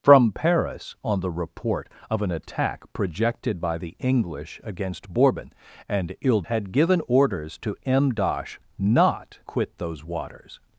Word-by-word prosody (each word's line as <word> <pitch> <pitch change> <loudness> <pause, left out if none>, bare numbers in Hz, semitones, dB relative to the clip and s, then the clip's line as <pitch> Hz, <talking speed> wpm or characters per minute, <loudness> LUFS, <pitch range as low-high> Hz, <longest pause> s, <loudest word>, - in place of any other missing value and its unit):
From 135 -6 +10
Paris, 170 - 0
on 105 -3 +1
the 95 - -2
report 85 -1 -3 0.2
of 110 -1 0
an 95 - -1
attack 80 - -4
projected 105 +2 -1
by 85 -1 -1
the 85 +1 -9
English 85 - -1
against 95 -3 -7
Bourbon - - +3 0.3
and 95 -5 -2
Ile 115 -6 +4
had 110 -1 -3
given 170 - +4
orders 100 - +2
to 105 -3 -4
M. 135 +1 +4
d'Ache 100 -4 -2 0.2
not 100 +4 +3
quit - - -4
those 80 -3 -6
waters. 85 -1 -8
100 Hz, 145 wpm, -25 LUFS, 85-125 Hz, 0.3 s, From